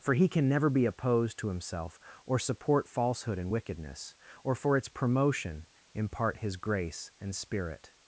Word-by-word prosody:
For 140 - +3
He 185 +6 +7
can 155 -6 +3
never 150 +2 +4
be 130 -2 +5
opposed 115 +1 +1
to 110 - -3
Himself, 90 -2 -6 0.3
or 130 0 +2
support 140 +4 +2
falsehood 120 -3 -1
and 90 +3 -4
wickedness, 80 -10 -5 0.3
or 130 -1 +2
for 140 +3 +3
its 135 - -1
promotion 125 - +1 0.3
impart 110 +1 -1
His 105 -4 -4
grace 90 -4 -3
and 100 0 -7
Spirit. 90 -5 -5
115 Hz, 165 wpm, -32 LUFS, 95-130 Hz, 0.3 s, He